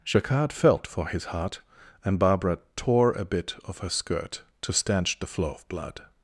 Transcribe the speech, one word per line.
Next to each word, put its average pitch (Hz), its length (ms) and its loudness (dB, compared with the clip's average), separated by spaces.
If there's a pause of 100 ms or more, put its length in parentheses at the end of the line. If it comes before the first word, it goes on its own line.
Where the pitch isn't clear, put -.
Jacquard 139 480 2
felt - 360 4
for 82 200 -4
his - 180 -4
heart, - 340 -6 (440)
and 98 160 2
Barbara 92 380 4 (180)
tore 120 360 4
a 101 140 -4
bit - 300 -4 (100)
of - 140 -10
her 90 100 -6
skirt - 520 -4 (200)
to - 100 -6
stanch - 480 0
the - 60 -4
flow 78 260 -4
of - 160 -16
blood. - 360 -10 (200)